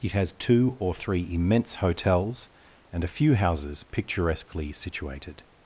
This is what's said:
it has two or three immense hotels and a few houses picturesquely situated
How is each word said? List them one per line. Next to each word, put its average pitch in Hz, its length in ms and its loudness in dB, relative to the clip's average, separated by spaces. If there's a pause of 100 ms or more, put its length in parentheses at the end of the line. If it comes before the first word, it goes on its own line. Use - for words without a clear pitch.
it 104 120 -2
has 98 180 2
two 123 480 2
or 90 140 0
three 87 380 -2
immense 92 440 2
hotels 95 760 0 (420)
and 85 120 -2
a 85 40 -2
few 147 280 4
houses 78 480 0
picturesquely - 880 -2
situated 71 720 -10 (220)